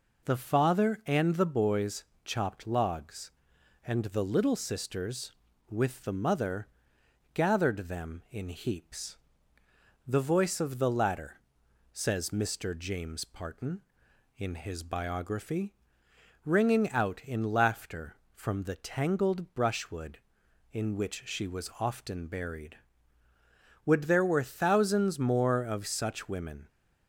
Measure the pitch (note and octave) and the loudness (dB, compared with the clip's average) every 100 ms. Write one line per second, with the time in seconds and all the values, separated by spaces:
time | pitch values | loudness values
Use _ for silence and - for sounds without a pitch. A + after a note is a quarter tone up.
0 | _ _ - C3 - C#3+ D#3 F3+ G#3+ G#3+ | _ _ -2 -2 2 4 6 4 2 0
1 | - D3 E3 E3 F3+ B2+ G#2+ G#2 G2+ - | 0 2 4 2 2 4 4 2 0 -6
2 | - _ - A#2+ G2 - A2 A#2+ G#2+ D#2+ | -14 _ -6 -2 -2 -4 -2 0 2 -2
3 | D2 - - _ _ _ _ _ - A#2 | -10 -16 -16 _ _ _ _ _ -2 -2
4 | G#2+ G#2 G2 C#3 C4 A#3+ - F#2+ - F#2+ | 0 -2 2 2 2 0 -4 -6 -6 -6
5 | F#2+ B2+ - _ _ _ _ G#2+ B2+ - | -6 -6 -12 _ _ _ _ 0 0 -2
6 | - F#2+ B2 F#3+ G2+ F#2+ - _ _ _ | -6 -2 0 0 0 -4 -8 _ _ _
7 | _ _ _ - E3+ G#3+ D#3 G2+ F2 F2+ | _ _ _ 0 2 4 2 0 -6 -6
8 | E2 E2 _ A2+ F#2 E2 C3 F2 _ - | -8 -10 _ -10 -8 -6 -4 -6 _ -12
9 | - - _ _ _ _ _ _ _ _ | -12 -14 _ _ _ _ _ _ _ _
10 | - C3+ C3+ F3 F#3 - D3+ B2+ B2+ A#2+ | 0 0 4 4 4 0 -4 2 2 4
11 | G#2+ E2+ D#2 - _ _ _ _ _ - | 2 2 -8 -16 _ _ _ _ _ -4
12 | - F#2+ E2 G#2 G#2 - G2 E2+ F2+ F#2 | 0 0 0 -2 -2 -2 -4 -4 -4 -6
13 | E2 D#2+ - - E2+ - B2+ F#3+ _ _ | -6 -8 -10 -10 -10 -6 -6 -6 _ _
14 | _ _ _ - F#2+ E2+ G2 E2+ E2+ F2+ | _ _ _ -8 -6 -6 -6 -8 -4 -4
15 | F2 F2 F2 G#2+ - E3 G3 _ _ _ | -2 -4 -4 -6 -4 -4 -4 _ _ _
16 | _ _ - _ D3 F#3 A3+ A3+ G#3+ B2+ | _ _ -20 _ 2 4 6 4 4 2
17 | G2+ F#2 - A#2 A2 A2 A#2 A2 - - | 0 -2 -4 -2 2 4 4 2 -10 -12
18 | D2+ - _ - - G2 F#2+ F#2 - - | -12 -16 _ -8 -4 -2 -4 -6 -6 -2
19 | D3 F#3+ G3 F3+ E3+ - A#2 - - E2 | 0 2 0 0 -6 0 0 0 -8 -10
20 | D#2 D2 _ _ _ _ _ A2+ A2 G2+ | -10 -14 _ _ _ _ _ -4 -2 0
21 | G2 - - - G2 F2+ - - A#2 A#2+ | -2 -4 -8 -6 -4 -6 -8 -2 -2 -2
22 | - F2+ E2 F#2 F2 D#2+ D2+ - _ _ | -8 -8 -6 -6 -6 -8 -12 -18 _ _
23 | _ _ _ _ _ _ _ _ - D#3 | _ _ _ _ _ _ _ _ 2 2
24 | D3 F3 F#3 D#3 B2+ - F3 G#3 G3+ G3+ | 6 4 6 2 0 0 4 4 4 4
25 | G3 C#3 B2 B2 B2+ B2 A#2+ G#2+ G2+ - | 2 2 2 4 4 2 0 -4 -4 -4
26 | A2 - - F#2+ E2 D2 C#2+ _ _ _ | -4 -4 -8 -6 -6 -10 -16 _ _ _